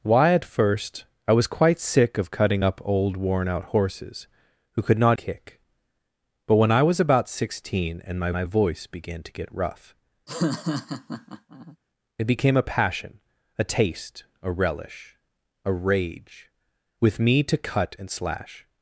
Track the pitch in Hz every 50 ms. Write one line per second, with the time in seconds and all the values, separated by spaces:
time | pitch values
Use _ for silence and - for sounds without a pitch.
0 | _ 107 110 127 147 170 180 170 - - - - 110 101 101 104 - - _ -
1 | - _ _ _ _ - 113 117 117 - - - 160 165 170 - - - - 143
2 | 120 117 - 107 92 - - - 107 104 104 98 95 95 - - - - 101 98
3 | 98 101 95 95 95 95 95 92 92 92 90 87 - - - 107 98 95 - -
4 | - - - - - _ _ _ _ _ _ _ _ _ _ - 104 - 110 107
5 | 117 117 117 - - - 87 - _ - _ _ _ _ _ _ _ _ _ _
6 | _ _ _ _ _ _ _ _ _ - 110 107 110 110 113 123 143 170 180 175
7 | 175 143 135 123 113 - - - 120 107 - - _ - - 95 87 80 82 87
8 | - - 90 90 87 87 87 90 92 90 92 110 104 87 78 - - _ - 87
9 | - 87 85 82 78 - _ - 85 - - 92 92 - - - _ - _ _
10 | _ _ _ _ _ - - - 175 151 123 - - 165 151 131 - - 139 123
11 | _ _ 120 117 _ _ 135 - _ _ - 135 - 160 - _ _ _ _ _
12 | _ _ _ - 110 113 127 - - 135 135 131 123 - - - 110 92 - -
13 | - - - _ _ _ _ _ _ _ _ - 110 - - - 113 87 78 -
14 | - - _ - - _ _ _ - 92 87 87 95 85 76 80 80 - - -
15 | - - _ _ _ _ _ _ _ _ _ _ _ 101 95 87 90 98 98 98
16 | 90 85 - - - _ - - - _ _ _ _ _ _ _ _ _ _ _
17 | 117 110 - - 117 117 123 143 143 - 160 - - - - 107 90 - - -
18 | 98 95 - - 90 82 80 - - - - - _ _ _ _